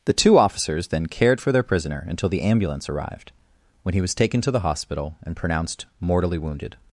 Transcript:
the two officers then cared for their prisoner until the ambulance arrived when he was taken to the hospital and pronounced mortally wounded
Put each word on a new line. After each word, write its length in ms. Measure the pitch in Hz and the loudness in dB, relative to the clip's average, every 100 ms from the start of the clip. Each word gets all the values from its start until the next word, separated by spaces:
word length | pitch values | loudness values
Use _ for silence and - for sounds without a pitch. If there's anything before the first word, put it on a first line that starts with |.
the 80 | - | 0
two 260 | - 226 190 | 2 6 8
officers 480 | 104 - - 78 - | 6 2 -4 -4 -2
then 180 | 80 | -4
cared 340 | 82 - 117 127 | -4 2 2 4
for 120 | - | 2
their 100 | 127 | 0
prisoner 420 | 120 92 76 73 85 | 2 -2 -2 -8 -8
until 220 | 85 95 | -4 -2
the 120 | 90 | 0
ambulance 480 | 101 113 90 69 - | 2 2 0 -4 -6
arrived 460 | 73 - - - _ _ _ _ _ | -6 -6 -12 -18 _ _ _ _ _
when 120 | 92 | -2
he 60 | 95 | 0
was 140 | 90 | -2
taken 260 | - 113 123 | 0 0 2
to 100 | 120 | 0
the 100 | 123 | 0
hospital 560 | 87 76 - 73 73 78 | 0 -2 -6 -6 -6 -10
and 140 | - 82 | -10 -6
pronounced 520 | 85 82 85 - - _ | -2 -2 -2 -8 -16 _
mortally 380 | 87 90 87 85 | 0 0 0 -2
wounded 400 | 78 73 62 - _ | -6 -8 -10 -14 _